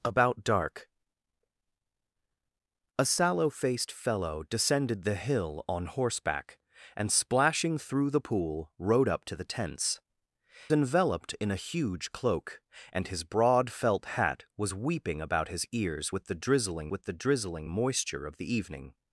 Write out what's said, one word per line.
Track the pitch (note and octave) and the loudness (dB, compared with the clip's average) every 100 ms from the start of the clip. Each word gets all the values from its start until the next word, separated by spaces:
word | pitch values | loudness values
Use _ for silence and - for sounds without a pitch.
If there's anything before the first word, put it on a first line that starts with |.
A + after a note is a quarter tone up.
About | A#2+ A2+ B2 A#2 | 0 4 4 2
dark | A2 G2+ D#2 - - _ _ _ _ _ _ _ _ _ _ _ _ _ _ _ _ _ _ _ _ - | 2 2 2 -6 -20 _ _ _ _ _ _ _ _ _ _ _ _ _ _ _ _ _ _ _ _ 0
a | |
sallow | C3+ - F3 F3+ D#3 | 2 4 4 4 0
faced | - C3+ B2 - | 2 0 0 -4
fellow | - B2 G#2+ E2+ D2+ | -4 -2 0 0 -4
descended | D#2 A2+ - C#3+ C3 G#2+ | -4 -2 2 2 2 0
the | F2+ | -2
hill | G2 A#2 C3 D#2+ D2 - | -2 0 0 0 -4 -4
on | F2 F2 | -4 -4
horseback, | - B2 - - D2 - - _ - - | 0 0 0 -2 -4 -6 -20 _ -20 -16
and | - G#2 | -4 2
splashing | - - B2+ D3 D#3 E3 D#3 | 2 4 4 4 4 0 -2
through | - C#3 C#3+ | -2 0 2
the | C#3+ | 2
pool | - G#2+ E2 D#2 D#2+ _ | 2 0 0 -4 -8 _
rode | F2+ A#2+ B2 | 2 4 4
up | E2 | 2
to | - | -4
the | E2+ | -10
tents. | F2+ - F2 - - - _ _ _ _ _ - - | -8 -4 -4 -2 -2 -4 _ _ _ _ _ -20 2
Enveloped | D3+ C3 E3 E3+ E2+ - - | 2 4 2 2 0 -6 -4
in | G#2 | -2
a | F#2+ | -2
huge | - E3+ B2 F2+ - | -4 -4 -2 -4 -8
cloak, | - B2 E2 - - _ - - | -2 0 0 -4 -18 _ -20 -6
and | F#2 F#2+ | -6 -4
his | F2 | -8
broad | E2 G#2 A#2 B2 B2+ | -2 4 6 4 2
felt | - A#2+ G2 | 0 0 0
hat | - - F2+ C2 - - | -2 0 0 -2 -12 -6
was | G#2 | -4
weeping | F#2+ C3 E3+ F#2+ D2+ | -2 -4 -4 -4 -6
about | D#2+ E2+ D#2+ | -2 -2 -2
his | F2 - | -6 -4
ears | A#2 F#2+ D2+ D2+ | -2 -2 -2 -4
with | F#2+ - | -6 -6
the | F2 | -6
drizzling | B2 C#3 G#2 E2 D2+ | 0 0 0 -6 -6
with | F#2+ | -6
the | - | -6
drizzling | E2+ B2+ C#3 G2 E2 D#2+ | -4 0 0 -2 -8 -4
moisture | F#2+ B2+ B2+ - C#2 D2 | -2 0 -2 -4 -6 -10
of | D#2 | -8
the | D#2 | -4
evening. | A#2 F#2 C#2 C2+ _ _ | -4 -4 -12 -14 _ _